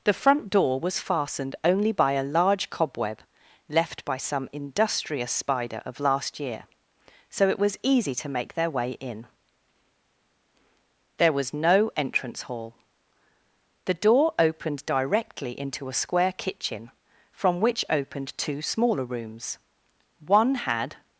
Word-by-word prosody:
The 205 - +5
front 275 -1 +4
door 135 -11 +3
was 180 +4 -1
fastened 140 -2 -2
only 195 +6 +4
by 140 -10 +3
a 135 -1 0
large 175 +8 +2
cobweb, 125 -9 -3 0.5
left 165 +2 0
by 130 - -3
some 135 0 -3
industrious 145 - -1
spider 120 -5 -1
of 125 +1 -10
last 140 0 0
year, 125 -6 -6 0.6
so 195 - +3
it 195 - 0
was 205 0 +1
easy 250 - +2
to 130 +4 -4
make 125 -3 -4
their 165 0 +1
way 125 -4 -2
in. 120 -3 -10 1.9
There 165 -1 +6
was 140 -1 -2
no 180 +8 +4
entrance 135 -4 -1
hall. 115 -2 -9 1.1
The 185 - +2
door 235 - +5
opened 160 -3 +1
directly 135 - -1
into 140 -1 -6
a 130 - -7
square 180 +6 +2
kitchen, 120 - -5 0.4
from 180 0 +1
which 235 +1 +2
opened 140 -2 -3
two 145 -1 -3
smaller 220 - +1
rooms. 115 -2 -7 0.6
One 215 - +4
had 245 - -2
145 Hz, 135 wpm, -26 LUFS, 130-190 Hz, 1.9 s, There